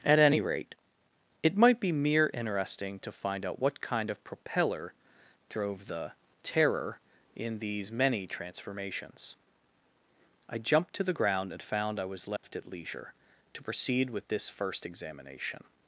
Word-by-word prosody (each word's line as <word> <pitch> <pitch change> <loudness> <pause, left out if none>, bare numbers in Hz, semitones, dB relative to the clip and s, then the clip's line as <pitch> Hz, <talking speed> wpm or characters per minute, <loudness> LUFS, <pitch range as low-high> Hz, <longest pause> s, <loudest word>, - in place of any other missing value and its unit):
At 150 +1 +8
any 150 0 +9
rate, - - -3 0.7
it 160 +5 +4
might 240 +1 +9
be 190 -6 +1
mere 150 0 +5
interesting 100 -3 -2
to - - -8
find 100 0 -4
out 90 - -5
what 140 +1 +1
kind 115 -3 -1
of 105 - -5
propeller - - -1 0.6
drove 100 -2 -4
the 85 - -6 0.3
"Terror" - - +2 0.4
in 115 -1 -4
these 105 -1 -4
many 120 -4 +3
transformations. 95 +2 -7 1.1
I 115 - -4
jumped 155 +10 +3
to 195 - +1
the 185 -1 +1
ground 95 - +1
and - - -9
found 105 0 -2
I 95 - -1
was 95 -1 -8
left - - -6
at - - -8
leisure, 85 -3 -8 0.4
to - - -11
proceed 130 0 +3
with 105 -3 -7
this 105 - 0
first 95 -2 -4
examination. 70 -6 -7
105 Hz, 150 wpm, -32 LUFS, 95-135 Hz, 1.1 s, any